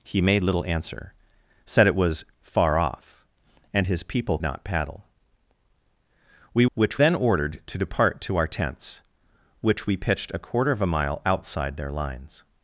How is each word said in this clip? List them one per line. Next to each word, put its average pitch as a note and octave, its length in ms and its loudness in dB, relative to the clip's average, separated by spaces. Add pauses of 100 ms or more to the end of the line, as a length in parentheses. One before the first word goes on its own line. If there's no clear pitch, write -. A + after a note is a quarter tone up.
He - 180 0
made F#2+ 220 4
little F2 220 0
answer; - 480 -6 (520)
said G#2+ 220 6
it E2+ 80 4
was F2 300 0 (140)
far D#2+ 380 2
off, - 480 -4 (480)
and G2 140 2
his F2+ 180 -2
people G2 380 -2
not D2+ 220 -4
paddle. - 420 -4 (1500)
We B2 220 6
which A2 260 2
then D#3+ 180 4
ordered F2+ 520 0
to - 100 -10
depart F#2+ 440 0
to F#2+ 160 -4
our D#2+ 100 2
tents, - 540 -6 (600)
which A2 260 0
we G2 100 0
pitched - 360 -4
a F#2 60 -6
quarter B2+ 320 -2
of G#2 100 -2
a G2 60 2
mile D2+ 380 -2
outside D2+ 500 -2
their D2 160 -8
lines. C#2 540 -8 (180)